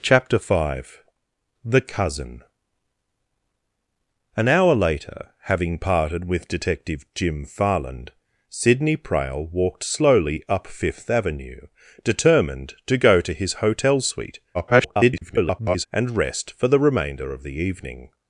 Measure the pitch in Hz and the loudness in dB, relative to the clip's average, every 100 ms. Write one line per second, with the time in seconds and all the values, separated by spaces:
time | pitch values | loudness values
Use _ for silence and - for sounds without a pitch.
0 | - 131 - 107 - 90 76 67 - - | 4 2 4 -2 0 0 0 -6 -10 -20
1 | _ _ _ _ _ _ 117 131 - - | _ _ _ _ _ _ 0 0 0 -4
2 | 90 71 62 62 _ _ _ _ _ _ | -4 -4 -12 -16 _ _ _ _ _ _
3 | _ _ _ _ _ _ _ _ _ _ | _ _ _ _ _ _ _ _ _ _
4 | _ _ _ - 113 165 185 127 85 76 | _ _ _ -2 2 4 4 4 2 0
5 | - - - _ - 92 85 85 - 87 | -6 -16 -16 _ -4 -2 0 -4 0 0
6 | 78 85 87 87 - 87 - 80 - 76 | 0 -4 -4 -4 -4 -4 -2 -4 -6 -10
7 | - - 87 76 69 - 101 92 65 64 | -10 -4 -4 -4 -12 -2 0 0 -4 -12
8 | - _ _ _ _ - 117 127 156 151 | -16 _ _ _ _ 0 2 4 2 -4
9 | - 80 67 67 82 87 90 - - - | -2 -2 -2 -8 -6 -2 -2 -4 -8 0
10 | 147 120 73 76 - 95 - - 90 - | 4 4 2 -6 -4 -4 -4 -4 -4 -4
11 | - 117 95 73 64 62 - _ _ - | -4 -2 -2 -6 -12 -16 -20 _ _ -6
12 | - - 160 160 78 65 67 - - 127 | -4 2 4 4 2 -6 -12 -16 -4 4
13 | 123 92 85 90 95 - 107 110 135 139 | 6 6 2 -4 -6 -2 -2 0 0 0
14 | - - - - _ 87 - 123 - 104 | -2 -6 -12 -14 _ -8 2 2 4 2
15 | 120 131 - - 90 95 110 90 - 101 | 2 2 -4 -2 0 -2 -2 -2 -2 -4
16 | 123 110 67 - - - 127 139 147 123 | -2 0 -2 -2 -10 -2 2 4 4 2
17 | 71 67 67 65 71 69 92 92 65 62 | -2 -6 -8 -8 -8 -4 -4 -4 -10 -14
18 | 62 _ | -18 _